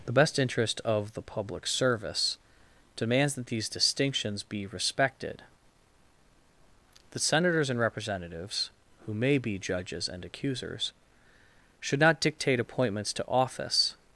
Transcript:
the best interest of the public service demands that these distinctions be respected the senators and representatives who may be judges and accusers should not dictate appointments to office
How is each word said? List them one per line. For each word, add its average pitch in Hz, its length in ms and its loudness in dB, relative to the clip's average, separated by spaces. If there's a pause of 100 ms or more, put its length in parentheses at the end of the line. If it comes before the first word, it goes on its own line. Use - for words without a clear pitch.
the - 60 -4
best 139 280 4
interest 123 440 0
of 107 300 0
the 104 80 -8
public 98 460 -8
service 107 720 0 (580)
demands 131 400 2
that 123 120 -8
these 110 220 -2
distinctions 113 720 0
be 101 220 -6
respected - 760 -2 (1700)
the - 80 -8
senators 160 500 2
and 120 100 0
representatives 98 920 -2 (340)
who 110 80 -4
may 127 240 2
be 117 200 -2
judges 92 500 -4
and 90 180 -8
accusers 87 680 -6 (880)
should - 200 0
not 156 200 6
dictate 139 400 2
appointments 107 540 0
to - 140 -4
office - 680 2 (200)